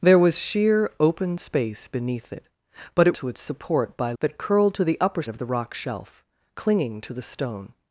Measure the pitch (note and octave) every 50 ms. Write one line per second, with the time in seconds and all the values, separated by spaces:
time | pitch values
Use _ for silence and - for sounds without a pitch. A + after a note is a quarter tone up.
0 | - F3+ F#3 F3+ F3 F3 E3 - - - - G#3 G#3 A3 G#3+ G#3+ G#3+ - _ _
1 | D3+ D#3+ E3 - F#3+ F3+ F3 E3+ - - - D3 A#2+ A2+ G#2+ - - - - B2
2 | A#2+ B2 B2 A#2 - - - - _ _ _ _ _ _ _ - - - _ -
3 | E3+ F3+ E3 - - B2+ A#2 - - - C#3+ _ - - E3 C#3 A#2 - - -
4 | B2 A#2+ A#2+ - - C#3+ - - - - G3+ G#3 G#3 G3+ F#3+ - F3+ D#3+ D#3+ -
5 | E3 G3 - E3+ D3+ A2+ G#2+ A2+ C3 A#2 B2+ A#2+ A#2 - - - - C#3 A2+ F#2+
6 | - - _ _ _ _ _ _ _ _ _ - - A3 G#3+ G3+ D3 A#2 A2 G#2+
7 | - - B2 B2 A#2+ - - - C#3 B2 A2 G2 G2 F#2+ _ _ _ _